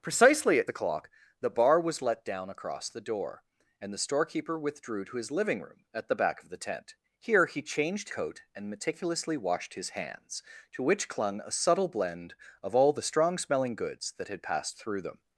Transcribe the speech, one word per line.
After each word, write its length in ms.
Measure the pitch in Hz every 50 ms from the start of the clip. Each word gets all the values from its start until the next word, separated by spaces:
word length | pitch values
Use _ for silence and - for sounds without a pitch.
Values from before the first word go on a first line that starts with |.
Precisely 560 | - 170 - - 226 262 302 302 - 226 165
at 140 | 123 -
o'clock 420 | - - - 110 87 76 78 - - _ _ - _ _ _
the 80 | - 117
bar 300 | - 117 117 135 156 175
was 220 | 170 170 151 -
let 220 | 135 120 113 - _
down 240 | - 98 95 92
across 420 | 98 92 - - 87 73 69 - -
the 120 | - 120
door, 400 | 101 - 110 101 87 71 - - _ _ _ _ _ _ _ _
and 100 | 101 101
the 60 | 101
storekeeper 600 | 95 - - 143 143 160 156 - 165 147 - 165
withdrew 460 | 160 147 147 147 - - - 113 98 98
to 140 | - -
his 140 | 123 110 -
living 300 | 139 185 214 214 147 98
room 220 | 76 - - _ _ _ -
at 140 | 110 -
the 80 | _ 123
back 280 | 104 104 85 78 - -
of 60 | -
the 80 | 90
tent. 360 | - - 104 90 - - - - _ _ _ _ _
Here 280 | - - 220 190 165
he 140 | - - 143
changed 480 | 135 - - 151 147 165 196 208 - -
coat 340 | - - 85 78 82 - - _ _
and 120 | 101 101 104
meticulously 680 | 104 104 - 165 156 - - 170 170 160 - 165 160
washed 380 | 135 98 90 90 87 - - -
his 160 | 95 90 -
hands, 520 | - 98 85 64 - - _ _ - - _ - - - - _
to 100 | - -
which 260 | 127 143 202 196 - -
clung 320 | - - 110 101 101 104
a 120 | - -
subtle 360 | - - - 175 175 190 190 170
blend 460 | - 107 95 87 85 87 87 87 - _ - - - _ -
of 100 | 98 104
all 180 | 127 135 147
the 100 | 147 117
strong 360 | - - - 156 160 170 180 170
smelling 380 | - - 143 131 131 123 113
goods 360 | - 95 76 65 _ - - - -
that 100 | 92 -
had 140 | 101 90
passed 340 | - - 87 76 - - - -
through 240 | - 113 101 98
them. 180 | 85 76 - _ _ _ _